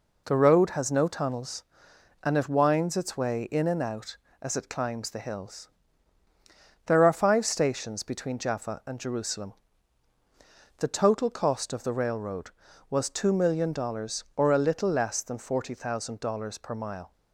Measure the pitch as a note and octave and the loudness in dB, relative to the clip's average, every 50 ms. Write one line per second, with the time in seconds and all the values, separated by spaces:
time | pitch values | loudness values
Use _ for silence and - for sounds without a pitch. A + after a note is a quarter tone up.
0 | _ _ _ _ _ - C#3 C3+ C#3 C#3+ D#3 F3 F#3 - - D3+ C3 B2+ C#3 C#3 | _ _ _ _ _ 0 4 6 8 8 8 8 6 4 2 -4 -2 0 2 2
1 | D3+ E3+ - - D3+ C3 B2+ A#2+ B2+ - - - _ _ _ _ _ _ _ _ | 2 2 0 -2 -4 -2 -2 -6 -8 -10 -12 -14 _ _ _ _ _ _ _ _
2 | _ _ _ _ - D3 D3+ D3+ C3 - C#3 C#3 C#3+ D3 D3+ D#3 E3+ F3 - F#3+ | _ _ _ _ -2 0 2 2 0 2 4 4 6 6 4 2 0 0 -2 -2
3 | F3 - - - B2+ B2 A#2+ A#2 A#2 - C#3+ D3+ D#3 E3+ F3 E3+ C3 A2+ A2 G#2+ | -4 -4 -4 -2 -2 0 0 -2 -4 -2 -2 0 0 0 0 0 -2 -4 -4 -8
4 | G#2+ - - _ _ _ _ _ - C3 - C#3 - _ - - B2 A#2+ A#2 A#2 | -10 -14 -18 _ _ _ _ _ -8 -4 -4 -4 -6 _ -4 -4 -4 -4 -4 -6
5 | G#2+ - - A2 - B2 G#2+ G2+ F#2+ G2+ - - - _ _ _ _ _ _ _ | -10 -10 -10 -10 -8 -8 -8 -8 -10 -12 -16 -18 -20 _ _ _ _ _ _ _
6 | _ _ _ _ _ _ _ _ _ - _ _ - _ _ _ _ - E3 D#3+ | _ _ _ _ _ _ _ _ _ -20 _ _ -20 _ _ _ _ 2 6 6
7 | E3 E3+ E3 - G#3 G3 G#3+ A#3 G#3+ - - - D#3 C#3 B2 - - A#2 A2 G#2 | 6 6 6 4 4 4 4 4 2 -2 0 2 0 0 0 -4 -8 -10 -10 -10
8 | - - C3 - - C3+ B2+ A#2+ - B2+ A2+ G#2 - A2+ G#2+ - _ - B2+ B2 | -8 -8 -8 -8 -6 -8 -6 -4 -2 -4 -4 -4 -4 -8 -10 -8 _ -12 -10 -8
9 | - B2+ B2 A#2 A2 - - G#2 G2+ F#2+ - _ _ _ _ _ _ _ _ _ | -6 -6 -6 -4 -4 -6 -8 -8 -10 -12 -14 _ _ _ _ _ _ _ _ _
10 | _ _ _ _ _ _ _ _ - _ _ - - _ _ _ - - - - | _ _ _ _ _ _ _ _ -20 _ _ -20 -20 _ _ _ -4 -4 0 4
11 | G3 G3+ A3 - B3+ A#3 - - - D3+ C3 - - - B2+ A#2+ - C3 A#2 B2+ | 6 6 6 4 0 -4 -2 0 2 2 2 0 -4 -6 -6 -4 -4 -4 -2 0
12 | B2 A#2+ A#2 A2 G#2 G2+ G2 F2+ E2 - _ _ _ - - - _ _ C#3 C#3 | -2 -2 -2 -4 -4 -6 -6 -6 -8 -12 _ _ _ -20 -20 -20 _ _ -2 -2
13 | - - _ - - G3 G3 F#3 F3+ E3+ E3 D#3+ E3 E3 D3+ C#3+ B2 A#2+ A2+ A2 | -2 -2 _ -2 0 0 2 4 2 2 2 2 -2 -2 -2 -4 -4 -4 -4 -6
14 | A2 A2 - - - _ _ - C#3+ D3 C#3+ C#3+ C#3+ D#3 D#3 - G#3 G3 E3 C3 | -6 -6 -8 -10 -10 _ _ 2 4 4 4 4 4 2 0 0 0 0 2 2
15 | A#2 A2 - - - - B2 A#2 - - C3 C3 A#2+ - B2 - - A#2+ A#2 A2+ | 0 0 -2 -6 -6 -6 -10 -10 -4 -2 -2 -2 -2 -4 -12 -8 -6 -4 -4 -4
16 | - - A2+ A2 - A2+ A2 G#2+ A2 G#2+ G2+ - - - A#2 A2 A2 G#2+ G2+ F#2 | -6 -8 -10 -6 -4 -4 -4 -4 -6 -8 -10 -12 -10 -10 -8 -6 -6 -8 -8 -10
17 | F2+ - _ _ _ _ | -12 -16 _ _ _ _